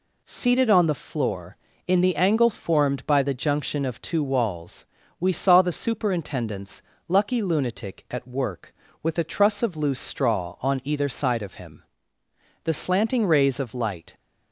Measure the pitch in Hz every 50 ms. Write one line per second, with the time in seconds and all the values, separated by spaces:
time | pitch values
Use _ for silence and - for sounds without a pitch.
0 | _ _ _ _ _ - - - - 247 247 247 262 220 208 180 170 160 143 -
1 | - - - 160 135 117 98 90 87 92 - _ _ _ _ _ _ - 185 180
2 | 175 185 - - 180 196 214 226 233 233 - - - - 165 151 143 139 139 131
3 | - - 147 143 135 139 135 127 - 151 143 147 139 - - 147 139 131 120 -
4 | - - - 160 147 131 135 127 117 104 90 82 82 98 - - - _ _ _
5 | _ _ _ _ 175 185 180 - - 190 180 180 180 180 165 - - 226 190 -
6 | - 208 185 170 156 - - 127 117 104 104 98 98 - - - _ _ _ _
7 | _ - 175 196 214 - 254 240 208 180 165 151 135 123 - - - 98 - -
8 | _ _ - 123 _ 127 120 135 131 104 90 _ - - _ _ _ _ _ _
9 | - 165 - - 160 - - - 202 214 - - 240 202 156 156 151 143 135 -
10 | - - - - 143 120 110 95 87 87 95 _ - 135 139 131 _ 151 151 135
11 | 143 139 - - - 127 120 117 107 95 - - 92 80 78 85 _ _ _ _
12 | _ _ _ _ _ _ _ _ _ _ _ _ _ 165 151 - - - 180 196
13 | 220 220 262 240 220 180 160 143 139 139 127 - 135 113 - 123 120 107 95 85
14 | _ - - _ _ _ _ _ _ _